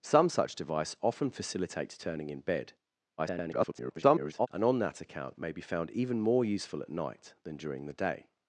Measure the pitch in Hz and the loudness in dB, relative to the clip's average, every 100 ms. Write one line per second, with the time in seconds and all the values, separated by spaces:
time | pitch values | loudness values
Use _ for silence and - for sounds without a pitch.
0 | - 147 170 - 67 - 73 78 78 - | 8 6 6 2 0 -2 -2 0 -2 0
1 | 110 - 143 - 101 98 90 80 73 - | 0 2 -4 -2 -6 -2 -2 -2 -6 -6
2 | 90 80 76 71 80 80 - _ _ _ | -6 -4 -6 -6 0 0 -2 _ _ _
3 | _ - 78 87 85 - - - 64 - | _ -4 -2 -2 -2 0 -2 -2 -8 4
4 | 139 156 73 - 120 92 113 127 95 - | 6 6 2 -2 -2 2 2 4 0 -2
5 | 80 78 65 - 82 80 - 87 82 110 | -12 -10 -10 -6 -8 -8 -4 -2 -2 -2
6 | 127 117 110 123 113 101 - 73 - 82 | 0 2 4 4 2 0 -4 -8 -6 -4
7 | 71 - - - 85 76 76 67 71 73 | -4 -8 -20 -16 -12 -8 -6 -6 -8 -2
8 | 95 - - _ | -2 -2 -10 _